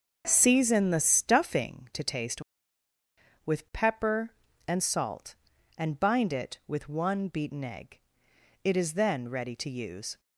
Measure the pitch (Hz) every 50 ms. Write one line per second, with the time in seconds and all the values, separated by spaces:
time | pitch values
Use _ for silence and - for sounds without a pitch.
0 | _ _ _ _ - - - - - 254 247 262 262 226 233 208 196 185 170 160
1 | - - - - - - 226 277 349 - - 147 113 - - - 123 - - -
2 | 139 - - 127 117 117 - - - _ _ _ _ _ _ _ _ _ _ _
3 | _ _ _ _ _ _ _ _ _ - 156 151 - _ - - 220 220 220 -
4 | - 220 214 220 226 226 _ _ _ _ _ _ _ - 175 185 - - - 170
5 | 135 110 87 - _ - - _ _ _ _ _ _ _ _ - 160 160 147 -
6 | 190 202 233 247 233 180 143 131 123 - - - _ - 147 147 - - 147 156
7 | 170 190 196 196 196 180 - 160 151 139 143 143 139 123 104 73 - _ - _
8 | _ _ _ _ _ _ _ _ _ _ _ _ _ 190 185 185 175 156 156 185
9 | 214 214 165 127 120 120 127 127 123 123 120 - - 143 127 123 117 92 87 95
10 | 107 - - _ _ _ _